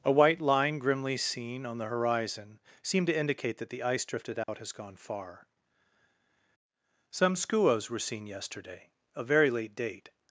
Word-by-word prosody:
A 135 - +4
white 150 +3 +7
line 140 +1 +3
grimly 135 0 0
seen 125 +1 -3
on 115 -1 -7
the 110 - -5
horizon 110 -2 -2 0.2
seemed 185 -2 +1
to 165 -2 +3
indicate 145 -6 -1
that 115 - -9
the 125 - -8
ice 125 +1 0
drifted - - -7
out 110 -1 -5
has 110 - -7
gone 100 -2 -14
far. 95 -1 -11 1.6
Some 185 0 +3
skuas 180 - +3
were 115 -1 -5
seen 105 -1 -5
yesterday, 100 -1 -11 0.3
a - - -6
very 150 +3 +6
late 110 -4 -4
date. - - -7
120 Hz, 165 wpm, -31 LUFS, 110-145 Hz, 1.6 s, white